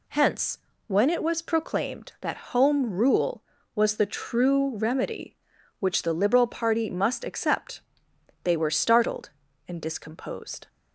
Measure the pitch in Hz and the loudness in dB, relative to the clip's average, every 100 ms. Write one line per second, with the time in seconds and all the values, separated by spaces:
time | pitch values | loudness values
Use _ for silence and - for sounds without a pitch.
0 | _ 294 247 - - - _ _ _ 196 | _ 2 2 0 -8 -8 _ _ _ 2
1 | 262 349 302 330 - 320 320 185 127 - | 2 2 -2 -4 0 -2 0 -4 -2 -8
2 | - _ 175 - - 247 277 285 240 180 | -14 _ -8 -8 -2 2 4 4 0 2
3 | 262 202 143 - _ _ _ - 214 - | 4 4 2 -4 _ _ _ 0 0 2
4 | 208 - - 240 262 277 277 220 220 269 | -2 -2 -4 2 4 4 0 -2 -2 0
5 | 202 - - _ _ _ _ _ 190 - | -2 -4 -10 _ _ _ _ _ -2 0
6 | 165 165 202 247 240 - 226 220 226 180 | -2 0 4 4 2 0 0 0 0 0
7 | 214 - 185 - 311 - - - _ _ | 0 -2 -8 -4 0 0 -2 -18 _ _
8 | _ _ _ _ 175 165 156 - - 233 | _ _ _ _ -2 0 0 -2 4 4
9 | 175 - - _ _ _ - 175 156 - | 4 -4 -10 _ _ _ -10 -6 -6 -6
10 | - 160 - 95 - - - _ _ | -12 -12 -10 -10 -10 -14 -16 _ _